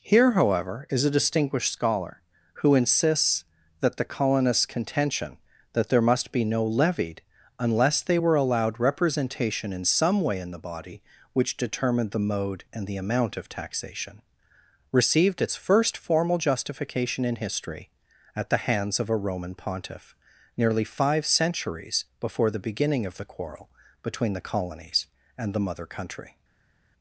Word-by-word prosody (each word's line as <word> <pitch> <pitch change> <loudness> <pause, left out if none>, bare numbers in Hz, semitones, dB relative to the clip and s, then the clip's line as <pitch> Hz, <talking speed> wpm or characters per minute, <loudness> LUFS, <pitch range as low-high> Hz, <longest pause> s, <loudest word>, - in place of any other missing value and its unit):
Here, 245 +4 +7
however, 100 - +1
is 135 +1 +1
a 145 - +3
distinguished 145 -3 +2
scholar, 105 -7 -2 0.3
who 145 -1 +4
insists 130 - +4 0.4
that - - +1
the - - -1
Colonists' 135 -3 +3
contention 140 +5 -3 0.4
that - - 0
there 120 - +5
must 125 +2 +2
be 125 - +1
no 110 0 0
levied 115 - 0 0.4
unless 120 +4 +3
they 175 -1 +1
were 170 -2 +3
allowed 115 -4 +1
representation 130 - 0
in 90 0 -7
some 170 - +4
way 125 - -1
in 90 -1 -9
the 85 - -11
body 85 -1 -11 0.3
which 125 -1 +1
determined 120 -2 -1
the 110 - -2
mode 100 -2 -2
and 105 -4 -7
the 100 -1 -6
amount 115 +4 -1
of - - -8
taxation, - - -7 0.7
received 160 - +4
its - - 0
first 220 +4 +3
formal 170 +2 +1
justification 130 -3 -2
in 120 -1 0
history 110 -3 -6 0.5
at - - -5
the - - +5
hands 100 -1 0
of - - -3
a 110 - +3
Roman 90 -3 -5
Pontiff, 95 0 -9 0.4
nearly 110 -2 +2
five 145 +6 0
centuries 160 - +1 0.2
before 110 -2 0
the 105 -3 -7
beginning 125 +2 0
of 90 -1 -8
the - - -9
quarrel - - -12 0.3
between 110 -4 -2
the 95 - -5
Colonies 90 -4 -2 0.3
and 105 -3 -5
the 110 - -1
Mother 85 -3 -4
Country. - - -11
120 Hz, 150 wpm, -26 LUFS, 100-145 Hz, 0.7 s, Here